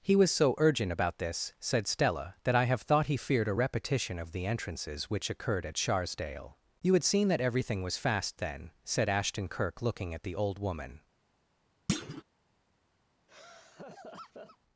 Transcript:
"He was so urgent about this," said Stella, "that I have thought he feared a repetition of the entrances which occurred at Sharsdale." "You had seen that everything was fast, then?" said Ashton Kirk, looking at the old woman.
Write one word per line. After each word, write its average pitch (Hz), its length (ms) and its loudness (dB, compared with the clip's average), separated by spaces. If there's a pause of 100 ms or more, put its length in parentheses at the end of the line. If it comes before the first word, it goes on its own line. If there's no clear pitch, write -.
"He 196 120 4
was 196 160 8
so 139 260 4
urgent 131 340 4
about 87 280 0
this," - 420 -4
said 113 260 0
Stella, 87 580 -2
"that 123 120 4
I 123 80 6
have 120 160 2
thought 147 280 4
he 139 100 0
feared 113 300 2
a 101 60 0
repetition 113 680 0
of 82 120 -8
the 90 140 -4
entrances 82 600 -4
which - 260 -2
occurred 95 340 -2
at 78 100 -8
Sharsdale." 87 800 -2 (280)
"You 185 100 6
had 175 100 6
seen 202 260 2
that 170 120 2
everything 120 400 0
was 92 160 -4
fast, 110 400 -2
then?" 82 360 -8 (100)
said 110 260 0
Ashton 98 380 0
Kirk, - 340 -4
looking 98 320 -2
at 78 80 -8
the 90 140 -6
old 101 240 -2
woman. 78 420 -6 (3750)